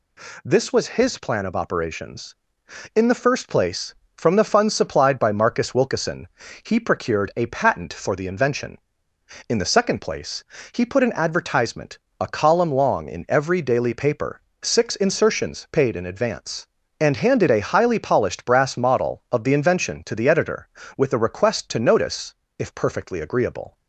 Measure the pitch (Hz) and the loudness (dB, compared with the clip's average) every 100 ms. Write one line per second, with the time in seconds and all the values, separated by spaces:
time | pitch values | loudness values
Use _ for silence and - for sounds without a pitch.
0 | _ _ - - 123 185 - 240 - - | _ _ -20 -16 0 0 2 0 0 0
1 | 254 - - 110 95 92 85 87 82 - | 0 0 -4 -4 -2 -4 -2 -2 -2 -6
2 | 55 64 - _ _ _ _ - - - | -14 -14 -18 _ _ _ _ -20 -2 2
3 | 233 247 247 247 - 135 90 - - _ | 2 2 2 0 0 0 0 -4 -12 _
4 | _ _ 160 196 208 208 214 - 208 156 | _ _ 2 4 4 4 2 0 0 4
5 | 135 131 110 104 113 - 123 123 135 107 | 2 4 0 2 2 2 -2 0 0 -2
6 | - 67 - _ - - - 226 226 170 | -6 -10 -14 _ -20 -20 -2 0 2 -2
7 | - 101 98 - 117 - 220 - 85 - | 2 0 0 -4 -6 0 0 0 -10 -8
8 | - 95 92 95 135 - - - _ _ | -6 -4 -6 -2 -2 -2 -10 -16 _ _
9 | _ _ _ - - 117 87 - - 127 | _ _ _ -20 -4 -2 2 2 2 -4
10 | - 73 73 - _ - - - 240 277 | -6 -8 -10 -14 _ -20 -10 -4 0 2
11 | 240 - 165 165 - 139 117 - - - | 2 0 -2 -2 0 0 0 -6 -16 -18
12 | _ _ 95 - 151 170 170 131 139 92 | _ _ -8 0 4 4 2 2 2 0
13 | 73 85 82 135 151 180 127 120 120 117 | -6 -12 0 0 2 -2 2 0 0 0
14 | 143 147 67 - _ _ - - 233 - | -2 -2 -6 -8 _ _ 0 0 0 -2
15 | 196 - 220 - 92 71 - - 127 90 | -2 2 2 2 -6 -8 -4 2 2 0
16 | 90 95 120 80 - - - _ _ _ | -8 -4 -6 -6 -10 -14 -14 _ _ _
17 | 151 127 208 269 165 110 101 185 240 220 | 0 2 2 4 4 2 2 2 2 0
18 | - 160 98 - - 127 135 - 123 120 | 2 2 2 -4 2 2 2 0 0 2
19 | 76 - _ 123 117 143 147 180 - 76 | 0 -6 _ -2 2 2 2 0 -2 -8
20 | - 110 123 160 - - - - - - | -8 0 2 2 0 -8 -12 -20 -16 -2
21 | 131 120 110 - 214 - - 120 127 208 | 0 2 0 2 0 0 -6 0 2 2
22 | 80 - - _ _ - 120 - 135 - | 0 -6 -12 _ _ -10 -10 -4 -4 -4
23 | - 87 78 123 101 - - _ | -8 -8 -4 -2 -2 -4 -14 _